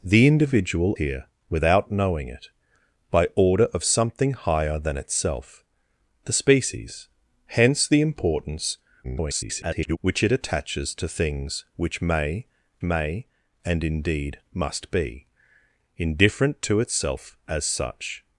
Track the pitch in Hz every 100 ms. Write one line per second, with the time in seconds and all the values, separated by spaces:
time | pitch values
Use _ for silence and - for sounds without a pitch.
0 | 92 110 135 151 147 123 92 85 90 -
1 | 73 65 - _ _ 80 80 95 - 101
2 | 98 80 64 64 - _ _ _ _ _
3 | _ 87 87 - 92 95 117 87 - -
4 | 113 - 135 135 - 78 76 76 76 69
5 | - - 87 65 - - _ _ _ _
6 | _ _ - - - 135 - 60 55 -
7 | - _ _ _ _ - 120 147 - 147
8 | 156 - 87 76 - 76 - - _ _
9 | 64 64 78 - 57 - 87 82 - 80
10 | 95 - 107 123 - 78 - - 71 -
11 | 87 - 80 71 69 - - - 85 -
12 | 85 80 73 92 - _ _ _ 90 82
13 | 76 90 - _ _ _ 87 85 80 78
14 | 80 78 71 - _ 92 71 - - 95
15 | 69 60 _ _ _ _ _ _ _ -
16 | 82 76 101 - 139 143 - 104 - -
17 | 76 65 - _ - 78 - - 62 -
18 | - - _